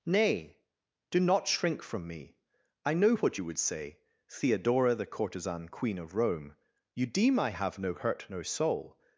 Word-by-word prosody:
"Nay 175 - +2 0.5
do 180 - +4
not 185 +2 +4
shrink 175 -4 +2
from 95 -7 -7
me! 80 -4 -12 0.5
I 145 - +2
know 210 +8 +6
what - - +1
you 95 - -3
would 85 -2 -7
say! - - -1 0.3
Theodora 125 0 +3
the 115 - -5
courtesan 90 -4 -5
queen 105 -2 -3
of 85 +2 -12
Rome! 80 -10 -1 0.4
You 125 +1 0
deem 240 - +4
I - - +2
have 95 -2 -4
no 95 -2 -2
hurt - - -3
no - - -7
soul. - - -2
115 Hz, 170 wpm, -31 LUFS, -, 0.5 s, know